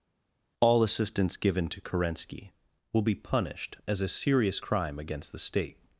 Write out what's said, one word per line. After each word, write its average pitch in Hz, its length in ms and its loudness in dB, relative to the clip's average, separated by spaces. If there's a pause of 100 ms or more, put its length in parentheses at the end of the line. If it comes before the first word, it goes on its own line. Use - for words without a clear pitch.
(600)
"All 117 200 6
assistance 101 540 2
given 87 320 0
to - 140 -8
Kerensky - 720 -4 (400)
will 113 100 2
be 104 140 2
punished - 640 -4 (100)
as 98 140 -2
a 95 60 0
serious 123 520 2
crime 80 420 -2
against 76 320 -8
the 80 80 -8
state." - 400 -4 (200)